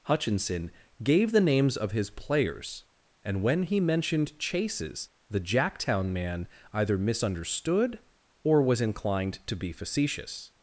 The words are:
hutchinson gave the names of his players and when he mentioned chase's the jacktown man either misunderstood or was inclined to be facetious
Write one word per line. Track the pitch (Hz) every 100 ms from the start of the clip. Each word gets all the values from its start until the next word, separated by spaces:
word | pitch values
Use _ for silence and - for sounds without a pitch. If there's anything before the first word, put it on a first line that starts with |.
hutchinson | - 160 - 101 - 87 85 - _ _
gave | 113 160 226
the | 220
names | 175 135 135 117
of | 104
his | 107 98
players | - - 147 98 55 - - _ _ _ _
and | 104 98
when | 104 165
he | 170 202
mentioned | 170 165 160 156 151 -
chase's | - 180 214 - 78 - - _ _
the | 101
jacktown | 87 120 170 - - 101 95
man | 92 87 87 87 - -
either | 107 104 98
misunderstood | 101 113 107 87 82 - - 185 247 233 _ _ _ _
or | 151 151
was | 131 117
inclined | 110 104 107 98 95 95 -
to |
be | 90 90
facetious | 80 - - 143 - - - - _